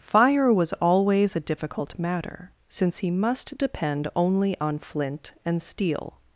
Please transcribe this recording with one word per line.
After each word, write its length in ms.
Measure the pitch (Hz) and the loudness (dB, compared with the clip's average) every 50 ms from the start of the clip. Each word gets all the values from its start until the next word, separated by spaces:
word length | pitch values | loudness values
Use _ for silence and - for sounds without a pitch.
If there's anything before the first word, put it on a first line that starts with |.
Fire 500 | _ - - 208 233 269 285 285 269 254 | _ 2 4 4 6 6 4 4 4 4
was 220 | 226 185 170 - - - | 4 4 2 0 0 0
always 540 | 175 170 180 190 196 202 196 196 202 196 - | 2 4 4 4 4 4 4 4 2 2 0
a 120 | 165 - | -4 -4
difficult 520 | - 156 - - 151 - - 143 - - - | -4 -4 -4 -4 -8 -6 -6 -8 -6 -6 -6
matter, 540 | 170 175 180 170 - - - - - - _ _ _ | -4 -4 -4 -4 -6 -8 -12 -14 -18 -20 _ _ _
since 300 | _ - - 190 175 - | _ -2 0 0 0 0
he 140 | - - 175 | -2 -4 -2
must 440 | 175 185 208 233 262 - - - - - | 0 0 0 0 -2 -4 -6 -12 -6 -4
depend 480 | 277 262 - - - 151 143 143 147 - _ | -4 -4 -2 -2 -2 -2 -2 -2 -4 -4 _
only 440 | 170 175 180 190 190 202 196 190 - | 0 2 2 2 2 2 0 -2 -2
on 200 | 151 151 147 151 | -2 -4 -4 -6
flint 540 | - - - 151 143 135 139 151 - - _ _ _ | -8 -8 -4 -4 -2 -2 -4 -8 -10 -16 _ _ _
and 160 | 170 170 170 | -2 -2 -2
steel. 580 | - - - - 202 175 151 - - - - _ _ _ _ | -4 -6 -6 -4 -2 -2 -2 -4 -6 -10 -16 _ _ _ _